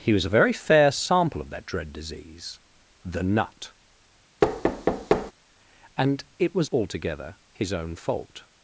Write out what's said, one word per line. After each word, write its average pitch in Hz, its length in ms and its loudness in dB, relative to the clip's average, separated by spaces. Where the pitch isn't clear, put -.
He 113 120 2
was 90 120 2
a - 40 -4
very 143 220 4
fair 151 380 4
sample 170 500 0
of 71 120 -10
that 87 160 -12
dread 80 260 -8
disease," 80 640 -14
the 87 160 -4
Nut," 98 500 -2
and 139 260 0
it 175 140 0
was 170 180 0
altogether 85 680 -4
his 92 180 -4
own 82 240 -4
fault. - 500 -8